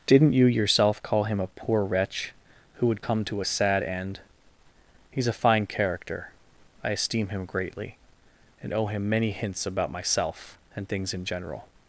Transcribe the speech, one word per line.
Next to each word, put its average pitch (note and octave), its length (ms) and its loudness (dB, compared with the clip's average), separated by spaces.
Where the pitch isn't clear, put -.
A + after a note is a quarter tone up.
"Didn't C#3+ 260 8
you B2+ 120 6
yourself G#2+ 560 4
call G#2+ 220 0
him G#2 160 -2
a F#2 80 -2
poor A2 380 0
wretch, F#2+ 480 -2
who A#2+ 120 0
would A2+ 160 -2
come A2 240 -2
to G2+ 160 -4
a F#2+ 60 -2
sad G2 380 2
end? F#2 380 -6
He's B2 160 -2
a A#2 60 0
fine A2 340 2
character; F2+ 600 -4
I A2 80 -4
esteem G#2 380 -2
him F#2+ 160 -6
greatly, F#2+ 500 -6
and - 100 -6
owe G#2+ 140 0
him G2+ 220 -4
many A2 220 0
hints G2+ 340 -6
about F#2+ 260 -2
myself - 640 -4
and G#2 140 -8
things F#2+ 240 -4
in F#2 120 -8
general. F2+ 420 -8